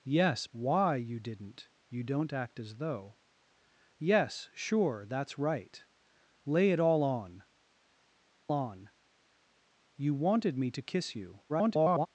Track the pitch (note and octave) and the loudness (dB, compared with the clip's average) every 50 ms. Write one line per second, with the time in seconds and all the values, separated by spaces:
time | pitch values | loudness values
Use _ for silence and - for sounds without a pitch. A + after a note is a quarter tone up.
0 | _ C3 C#3 E3 F#3 F3+ B2 - - - - A2+ A#2 B2+ D#3 F#3+ G3 F3+ D3 B2+ | _ 2 2 4 4 4 2 0 -6 -10 -8 -6 -2 0 2 2 2 2 0 -2
1 | A#2+ A#2 A#2 A#2 G#2+ A#2+ A2+ G2 G2+ G2 - - - _ _ _ _ _ B2 A#2+ | -4 -6 -8 -8 -8 -10 -10 -10 -14 -16 -16 -18 -20 _ _ _ _ _ -8 -6
2 | A#2+ A#2 C#3 C#3+ D#3+ D3 D3 C3+ B2 A#2 _ - A2+ G#2+ G#2+ A2+ D3+ E3 C3+ G#2 | -4 -2 -2 -2 -2 -2 -4 -6 -6 -6 _ -12 -12 -12 -10 -8 -6 -6 -6 -6
3 | G2 G2 - _ _ _ _ _ _ _ _ _ _ _ _ _ _ _ _ _ | -8 -14 -20 _ _ _ _ _ _ _ _ _ _ _ _ _ _ _ _ _
4 | D3+ E3+ G#3+ G#3 D3+ A2+ - - - - _ - - - A3 A3 G3 D3+ A#2 G#2 | 2 4 4 4 4 2 -4 -12 -14 -14 _ -10 -2 0 2 4 4 2 0 -2
5 | G#2 G2+ C3 C3 C#3 - - - C#3+ D3+ D#3+ A#2+ F2 - - - - _ _ _ | -8 -6 -4 -4 -4 -6 -4 -2 0 0 0 -2 -4 -10 -18 -20 -20 _ _ _
6 | _ _ _ _ _ _ _ _ _ C#3 D3 E3+ G3 G3+ F3 D#3 E3 E3 D#3+ D#3 | _ _ _ _ _ _ _ _ _ 0 2 4 6 6 6 6 6 4 6 4
7 | C#3+ C#3 C3 A#2 G2+ F2 F2 F#2+ - _ _ _ _ _ _ _ _ _ _ _ | 4 2 0 -2 -4 -10 -16 -20 -20 _ _ _ _ _ _ _ _ _ _ _
8 | _ _ _ _ _ _ _ _ _ - D3+ C#3+ C3 A#2 G2 F#2 G#2 G#2 _ _ | _ _ _ _ _ _ _ _ _ -2 -2 -2 -2 -4 -8 -14 -18 -20 _ _
9 | _ _ _ _ _ _ _ _ _ _ _ _ _ _ _ _ _ _ _ - | _ _ _ _ _ _ _ _ _ _ _ _ _ _ _ _ _ _ _ -4
10 | C#3 D3 D3 C#3 D3+ F#3 G#3+ A#3 - G3 C3+ B2+ C3 B2 - C#3+ - - - F#3 | -2 0 0 2 2 2 2 2 2 0 0 0 -2 -2 -4 -6 -8 -4 -4 -4
11 | E3 - - A#2 F#2+ F2+ F#2 G#2 _ _ D3+ D#3+ G#3 A3+ - D3+ D#3+ E3+ F3+ D3+ | -4 -4 -10 -10 -12 -12 -16 -20 _ _ 0 2 2 2 4 4 4 4 4 2
12 | D3 _ | 0 _